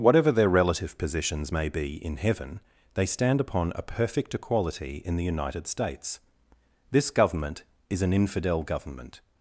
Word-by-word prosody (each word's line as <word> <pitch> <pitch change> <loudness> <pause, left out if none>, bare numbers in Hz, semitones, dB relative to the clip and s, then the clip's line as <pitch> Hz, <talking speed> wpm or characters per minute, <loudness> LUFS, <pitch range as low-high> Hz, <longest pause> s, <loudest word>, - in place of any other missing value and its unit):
Whatever 155 +7 +8
their 110 -5 +5
relative 90 -2 +3
positions 75 +1 -2
may 80 -2 0
be 75 -1 -4
in 80 -2 -7
heaven, 105 +2 -2 0.3
they 95 - +2
stand 125 +9 +2
upon 85 -9 -1
a - - -6
perfect 115 -3 -2
equality 70 +2 -2
in 85 -1 -3
the 85 - -2
United 75 -6 -3
States. - - -4 0.7
This 140 +2 +4
government 80 - +2 0.3
is 95 -1 -2
an 95 -1 +3
infidel 95 -4 +1
government. 65 -3 -8
90 Hz, 155 wpm, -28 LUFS, 75-105 Hz, 0.7 s, Whatever